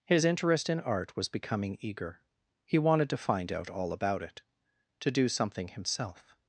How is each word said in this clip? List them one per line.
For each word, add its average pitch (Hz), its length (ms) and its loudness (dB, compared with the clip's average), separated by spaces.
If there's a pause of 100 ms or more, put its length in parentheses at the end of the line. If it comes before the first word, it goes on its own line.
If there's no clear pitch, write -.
His 165 200 4
interest 170 460 2
in 165 100 0
art 98 360 -2
was 95 120 -2
becoming 101 520 -4
eager. 98 420 -8 (440)
He 165 120 2
wanted 156 320 4
to 131 80 -2
find 92 340 0
out 85 180 -4
all 90 220 -2
about 98 300 -2
it - 200 -12 (580)
to 147 100 0
do 127 180 2
something 101 400 -2
himself. - 680 -8 (120)